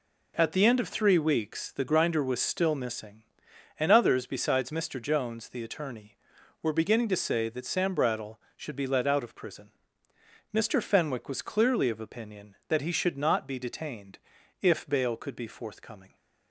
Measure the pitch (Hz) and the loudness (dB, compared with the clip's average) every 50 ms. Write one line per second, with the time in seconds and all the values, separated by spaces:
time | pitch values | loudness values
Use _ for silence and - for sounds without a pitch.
0 | _ _ _ _ _ _ _ - 165 156 - 185 196 226 254 254 180 170 - - | _ _ _ _ _ _ _ 0 0 2 4 4 6 6 4 4 0 -4 -4 2
1 | 220 208 190 170 147 156 151 120 104 - - - - - _ - 135 127 151 156 | 4 4 4 4 4 2 2 2 0 -4 -10 -12 -12 -8 _ -4 0 2 4 4
2 | 165 170 160 156 139 131 127 117 - - - - 175 160 156 139 123 123 - - | 4 4 2 0 0 0 0 -2 -2 -4 0 0 0 0 2 -2 -4 -6 -8 -10
3 | - 104 101 110 _ _ _ _ _ _ - - - - _ - 156 165 202 240 | -12 -14 -16 -20 _ _ _ _ _ _ -20 -20 -20 -20 _ -4 4 6 6 8
4 | 220 165 131 127 120 - 135 123 - - 135 131 127 - 156 160 156 - - 131 | 8 6 4 4 2 -2 -6 -4 0 0 0 0 0 -2 -4 -6 -6 -4 -8 -6
5 | 113 143 151 147 127 117 117 117 - - - 123 113 113 - - 151 139 123 110 | -2 0 0 0 0 -4 -8 -10 -12 -10 -8 -8 -8 -8 -8 -10 -8 -10 -10 -12
6 | 104 104 _ _ _ _ _ - - - _ _ - 160 151 160 165 170 214 233 | -14 -18 _ _ _ _ _ -20 -20 -20 _ _ -2 0 2 2 2 2 2 2
7 | 240 214 196 - - - 127 113 113 113 110 127 127 - - 185 185 196 185 151 | 2 0 0 -2 0 0 0 0 0 0 -2 -6 -8 -4 -2 0 0 0 2 2
8 | 131 117 113 110 107 107 110 _ _ _ _ _ - - 139 127 139 127 135 127 | 2 2 2 0 -4 -10 -12 _ _ _ _ _ -10 -8 -4 -4 -2 0 2 2
9 | 123 139 143 143 123 113 - - - 107 - - 104 - _ _ _ _ _ _ | 2 2 0 0 -2 -4 -12 -12 -12 -12 -12 -14 -20 -20 _ _ _ _ _ _
10 | _ _ _ _ _ - - - _ _ - 220 214 - - 247 - - - 185 | _ _ _ _ _ -20 -20 -20 _ _ -2 -2 0 2 0 0 2 4 4 4
11 | 160 151 135 120 - - 131 - - - - 208 226 254 262 208 143 120 110 107 | 4 2 -2 -4 -4 -8 -8 -8 -8 -4 0 2 2 2 2 2 2 0 0 -2
12 | 110 - - 123 110 107 104 101 101 107 98 _ _ _ 165 156 139 170 165 - | -8 -10 -10 -12 -12 -10 -12 -16 -16 -18 -20 _ _ _ -2 -2 -2 -2 -4 0
13 | - 180 139 135 143 156 175 - - 135 135 123 123 120 - - 160 151 123 107 | -2 -2 -2 0 0 0 0 0 -2 -6 -8 -6 -6 -8 -6 -6 -8 -8 -8 -12
14 | 98 98 95 - _ _ _ - _ _ _ _ - 180 165 - - - 143 135 | -14 -18 -20 -20 _ _ _ -20 _ _ _ _ 2 2 2 2 0 -2 0 2
15 | 127 123 117 117 - 147 120 - 120 107 - - 120 107 - - - - 110 95 | 2 0 -2 -2 -6 -8 -6 -6 -8 -10 -8 -8 -10 -10 -10 -12 -16 -16 -16 -16
16 | 95 95 _ _ _ _ _ _ _ _ | -18 -20 _ _ _ _ _ _ _ _